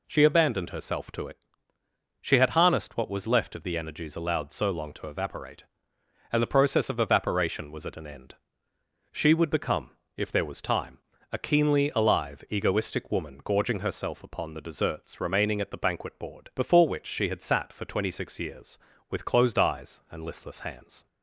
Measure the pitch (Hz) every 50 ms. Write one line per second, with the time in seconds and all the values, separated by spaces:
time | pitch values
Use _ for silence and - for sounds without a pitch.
0 | _ _ - 151 147 151 147 170 160 147 107 98 90 82 - 80 - - 92 76
1 | - - - - 76 69 - _ _ _ _ _ _ _ _ _ _ _ _ _
2 | _ _ _ _ - - 139 120 131 123 - 160 175 180 156 110 - - - -
3 | 110 - 98 101 - 113 123 117 92 - - 85 73 92 85 82 80 80 78 90
4 | 85 78 - 85 85 87 85 80 76 73 - - 107 101 90 80 76 76 71 -
5 | - 78 73 95 95 98 - 78 67 65 71 - - _ _ _ _ _ _ _
6 | _ _ _ _ _ _ - 117 117 - - 135 139 139 - 151 123 - 123 113
7 | 113 - 110 101 - 104 90 90 87 82 - - 80 73 78 78 76 85 - 82
8 | 78 73 69 65 65 65 - _ _ _ _ _ _ _ _ _ _ _ _ _
9 | _ _ _ - - 151 160 160 170 147 156 147 - - 110 80 67 - _ _
10 | _ _ _ - 104 - - 98 82 76 73 - - - 117 98 69 64 67 _
11 | _ _ _ _ _ _ - - - - 151 151 147 151 147 143 143 143 - 113
12 | 107 110 98 82 73 71 71 - - _ 107 101 98 101 95 107 - - - 127
13 | - - 104 95 80 73 67 67 - - 104 101 101 - 113 95 104 101 - -
14 | - 87 78 - - - - - 85 80 78 78 76 82 78 - 104 92 78 -
15 | _ - - - 90 85 95 101 107 104 107 104 101 - - 92 - 92 90 -
16 | - 90 _ _ - 78 76 - - - _ - 127 - 175 175 170 131 92 -
17 | _ - - - 107 87 92 92 - - 135 98 - - - - 92 - - 107
18 | 98 95 - - 95 - - - 85 76 67 65 - - - _ _ _ _ _
19 | _ _ - 90 - - - 123 123 120 107 - 92 82 71 67 65 - - -
20 | _ _ - 80 80 - - - - - - - - 92 69 62 - - - -
21 | - _ _ _